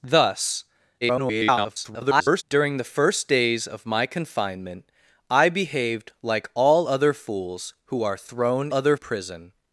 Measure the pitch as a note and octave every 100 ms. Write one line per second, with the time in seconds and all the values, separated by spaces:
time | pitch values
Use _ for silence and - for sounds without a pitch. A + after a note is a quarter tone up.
0 | B2+ D#3 A#2 G2 - - - _ _ _
1 | A#2+ B2 C3 G#2+ A2 B2 G#2 - - A2
2 | B2+ C#3 D3+ F3+ - C#3+ D3 C#3 A#2 -
3 | D#3 - - C3+ A#2+ A#2 - G#2+ A2+ A2
4 | B2+ F3+ D#3+ - G2+ F#2+ F2+ F2+ _ _
5 | _ _ _ B2+ E3 F3 F3 D3 A#2+ A2+
6 | - _ A#2 G#2+ - A#2+ C3+ D#3+ D3 C3+
7 | D3 C#3 - G2 F2+ F2+ - _ _ B2+
8 | G#2+ G2 - A#2+ A#2+ B2+ C#3+ C3+ C#3 D3
9 | - G#2+ F2+ E2+ F2 _ _